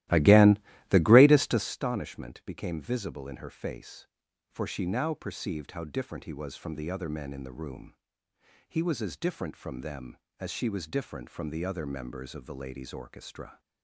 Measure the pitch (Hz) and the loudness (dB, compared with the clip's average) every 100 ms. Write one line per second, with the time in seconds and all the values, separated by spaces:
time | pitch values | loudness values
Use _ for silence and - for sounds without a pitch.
0 | - 85 73 107 104 104 - - _ 98 | 2 4 8 10 10 8 0 -20 _ 2
1 | 82 120 143 147 - 113 - - 127 117 | 10 10 10 8 4 -2 -2 -6 -6 -4
2 | 78 - 62 - - 85 92 82 73 120 | -8 -10 -14 -12 -12 -8 -6 -6 -4 -4
3 | 98 71 67 69 73 - 92 60 - - | -4 -8 -10 -10 -12 -8 -8 -8 -14 -20
4 | - _ _ _ _ - 98 - 90 110 | -20 _ _ _ _ -8 -6 -4 -2 -2
5 | 156 151 - - 104 78 73 85 80 131 | -4 -6 -8 -8 -6 -6 -8 -10 -6 -6
6 | 123 78 82 71 73 - 82 76 78 90 | -6 -10 -10 -10 -10 -10 -10 -6 -6 -6
7 | 82 76 71 69 65 64 78 62 57 _ | -6 -6 -6 -10 -10 -10 -10 -10 -16 _
8 | _ _ _ _ _ _ _ 160 170 135 | _ _ _ _ _ _ _ -4 -4 -2
9 | 101 73 175 - 85 - 82 64 76 71 | -4 -4 -6 -4 -8 -8 -10 -8 -8 -8
10 | 64 - _ _ 92 - 117 98 80 135 | -10 -16 _ _ -10 -4 -4 -4 -4 -8
11 | - 69 62 - 80 78 90 87 73 67 | -6 -12 -12 -8 -6 -4 -4 -6 -6 -8
12 | 64 65 65 76 65 67 67 65 65 69 | -8 -10 -12 -12 -12 -10 -10 -10 -12 -12
13 | 60 - - - 65 - _ _ | -14 -16 -18 -14 -16 -16 _ _